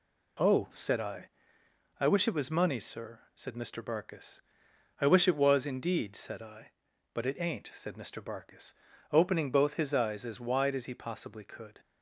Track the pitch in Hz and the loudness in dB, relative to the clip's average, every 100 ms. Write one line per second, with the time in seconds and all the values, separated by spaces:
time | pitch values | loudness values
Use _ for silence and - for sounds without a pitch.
0 | _ _ _ - 180 165 98 - - 117 | _ _ _ 0 4 4 2 -8 -2 0
1 | 104 98 - _ _ _ _ _ _ _ | -2 -8 -14 _ _ _ _ _ _ _
2 | 143 190 226 165 123 160 180 123 - - | 2 4 2 0 0 2 2 0 -6 -8
3 | 113 113 _ - - 117 117 - 110 110 | -10 -14 _ -10 -8 -6 -6 -6 -6 -6
4 | - 104 - - _ _ _ _ _ _ | -6 -16 -16 -18 _ _ _ _ _ _
5 | 143 180 180 151 143 139 139 131 165 180 | 6 6 6 6 6 6 2 -4 0 0
6 | 104 101 - 104 110 107 120 _ _ _ | -2 -8 -10 -10 -10 -16 -20 _ _ _
7 | _ - 120 143 170 117 - - 107 101 | _ -4 -2 -2 -4 -4 -8 -10 -10 -8
8 | 98 - 104 101 - - - _ _ - | -10 -8 -8 -10 -10 -18 -18 _ _ -20
9 | _ 151 180 170 143 135 143 - 143 135 | _ 4 4 0 2 4 2 0 0 0
10 | 110 104 120 107 120 131 139 135 123 123 | 0 -2 -6 -6 -2 0 0 -2 -6 -8
11 | 120 110 113 107 101 - 107 - _ _ | -8 -8 -10 -12 -14 -14 -14 -16 _ _